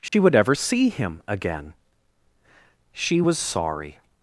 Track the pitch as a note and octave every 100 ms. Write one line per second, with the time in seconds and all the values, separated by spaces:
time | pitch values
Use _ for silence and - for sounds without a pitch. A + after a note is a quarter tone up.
0 | - G#3+ F#3 B2+ G#2 D3 - A#3+ C4 -
1 | F#2+ D#2+ - G2+ F#2 D#2 D2+ - _ _
2 | _ _ _ _ _ _ _ _ _ -
3 | - E3+ F3 E3 - - D#2+ D2+ D2+ -
4 | _ _